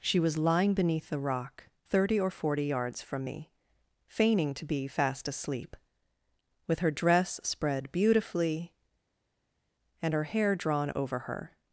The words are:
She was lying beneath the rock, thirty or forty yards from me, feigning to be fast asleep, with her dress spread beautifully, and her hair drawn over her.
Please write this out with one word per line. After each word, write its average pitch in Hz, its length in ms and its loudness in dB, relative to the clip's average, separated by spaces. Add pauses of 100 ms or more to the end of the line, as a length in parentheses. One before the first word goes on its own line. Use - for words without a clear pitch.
She - 160 2
was 160 180 2
lying 165 360 4
beneath 170 360 0
the 147 100 -2
rock, 131 500 -6 (160)
thirty 196 340 2
or 190 120 0
forty 147 340 -2
yards 123 380 -2
from 135 220 -6
me, 131 280 -8 (560)
feigning 196 480 2
to - 100 -10
be 139 220 -2
fast 135 400 -2
asleep, - 480 -6 (920)
with 165 100 2
her 175 120 2
dress 175 520 2
spread 135 480 -2
beautifully, 175 840 0 (1300)
and 160 140 0
her 156 100 0
hair 208 300 0
drawn 147 400 0
over 131 260 -2
her. - 360 -8 (160)